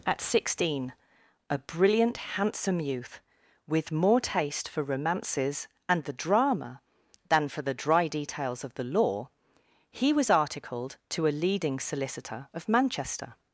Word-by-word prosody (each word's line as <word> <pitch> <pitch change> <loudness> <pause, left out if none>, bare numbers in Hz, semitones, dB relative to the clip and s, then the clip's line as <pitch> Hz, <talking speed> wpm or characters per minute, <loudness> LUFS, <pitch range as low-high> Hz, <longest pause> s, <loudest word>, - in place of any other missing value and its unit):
At - - +1
sixteen, 145 - 0 0.6
a 145 - -1
brilliant, 200 - +3
handsome 200 -2 -1
youth, 130 -6 -5 0.5
with 160 +1 0
more 190 +10 +5
taste 150 - -1
for 155 - -3
romances 145 -1 -2 0.2
and 180 -3 +3
the 145 - -6
drama 195 - +1 0.5
than 155 -2 +5
for 150 - -6
the 140 -1 -2
dry 160 +6 +3
details 145 -4 -5
of 135 -4 -9
the 130 - -5
law, 200 - +1 0.6
he 270 +4 +2
was 290 -6 +3
articled 145 -7 +1
to 160 -2 +1
a - - +5
leading 155 -2 0
solicitor 135 -1 -6
of 165 +4 -10
Manchester. 245 +3 +1
155 Hz, 135 wpm, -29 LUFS, 140-195 Hz, 0.6 s, more